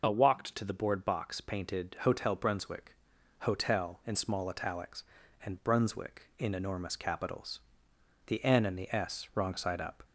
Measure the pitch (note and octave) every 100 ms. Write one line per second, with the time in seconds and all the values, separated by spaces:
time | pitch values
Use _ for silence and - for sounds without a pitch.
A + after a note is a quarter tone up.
0 | A2 G#2+ C3+ B2+ - - G2+ F#2+ G#2+ G2+
1 | G2+ F2 - - - G2+ F2+ F#2 F2+ -
2 | B2+ B2 A2+ F#2+ A2 G2+ - - - -
3 | _ _ _ _ - G2+ - G#2 F2 F2+
4 | - G2+ - G2 F#2 - G#2 F2 - -
5 | - - - - - F#2 - A#2 A2+ -
6 | - - - - A2 F#2 F#2+ F#2 F2 -
7 | - E2 F2+ - - - _ _ _ _
8 | _ _ - A2 C3+ B2+ G#2 F#2 F#2+ A2
9 | F#2 - - - F#2+ F#2 - F2 F2 -
10 | -